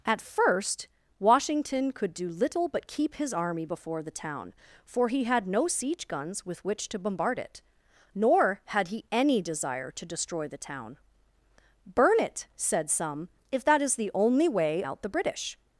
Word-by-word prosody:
At 220 -2 +2
first - - +1 0.3
Washington 270 +4 +4
could 205 -8 -4
do 180 0 -5
little 290 - 0
but - - -5
keep 305 +1 -2
his 295 -2 -3
army 170 -1 -2
before 160 -1 -6
the 155 0 -10
town, - - -8 0.3
for 245 0 +1
he 260 +1 0
had 240 -4 +2
no 215 - +2
siege 325 0 -1
guns 185 +8 -6
with 175 -1 -9
which 205 +2 -3
to 220 - -6
bombard 210 +5 -1
it. - - -10 0.5
Nor 225 - +5
had 200 -4 0
he 225 +3 -8
any 245 -1 +4
desire 130 -6 -4
to 185 - -10
destroy 170 -2 -4
the 140 - -13
town." - - -11 0.9
Burn 455 - +6
it," - - -5
said 155 -2 0
some, 155 0 0 0.2
"if 265 0 -2
that 300 -1 +7
is 275 -3 +3
the 220 -4 -3
only 250 - +5
way 165 - +1
out - - -8
the 215 - -6
British." 360 - -2
215 Hz, 175 wpm, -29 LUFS, 170-275 Hz, 0.9 s, that